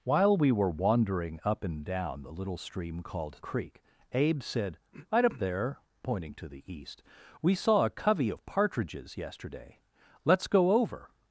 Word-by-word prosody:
"While 205 +2 +5
we 145 -7 +5
were 100 -6 +2
wandering 95 -3 +1
up 105 +1 -1
and 80 -5 -5
down 90 -7 -4
the 75 - -14
little 95 +1 -6
stream 85 -1 -8
called 80 -5 -8
Creek, - - -6 0.3
Abe 145 +2 +2
said: 100 -8 -3 0.3
'Right 235 +3 +5
up 235 - +2
there' 100 +7 -2 0.2
pointing 95 - -4
to - - -12
the 70 -1 -16
east 75 -6 -12 0.4
'we 180 +5 +4
saw 210 +2 +4
a - - -4
covey 170 - +1
of - - -7
partridges 160 - -2
yesterday. - - -11 0.5
Let's 185 +2 +5
go 190 -1 +5
over.' 235 +1 +1
105 Hz, 165 wpm, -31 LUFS, -, 0.5 s, While